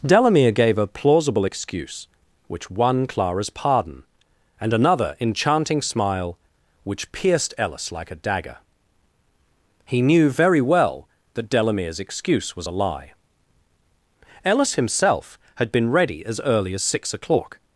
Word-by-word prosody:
Delamere 180 - +6
gave 110 -1 +3
a 105 - +1
plausible 145 - +2
excuse 95 - -7 0.4
which - - -11
won 125 +6 +1
Clara's 95 -3 -3
pardon 65 0 -1 0.5
and 110 +2 -2
another 125 +11 +2
enchanting 145 +6 0
smile, 95 -6 -2 0.5
which 100 0 -7
pierced 175 -7 0
Ellis - - -4
like - - -11
a - - -10
dagger. - - -5 1.3
He 125 - -1
knew 155 +3 +6
very 160 +3 +4
well 125 - +1 0.3
that 115 -2 -7
Delamere's 100 -8 -1
excuse - - -3
was 90 0 -9
a - - -7
lie. 95 +1 -5 1.3
Ellis 245 +8 +3
himself 115 - 0 0.2
had 120 -2 -3
been 120 -1 +1
ready 175 -1 +1
as 115 -1 -5
early 95 -4 0
as 95 - -4
six - - -1
o'clock - - -2
115 Hz, 130 wpm, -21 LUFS, 100-150 Hz, 1.3 s, Delamere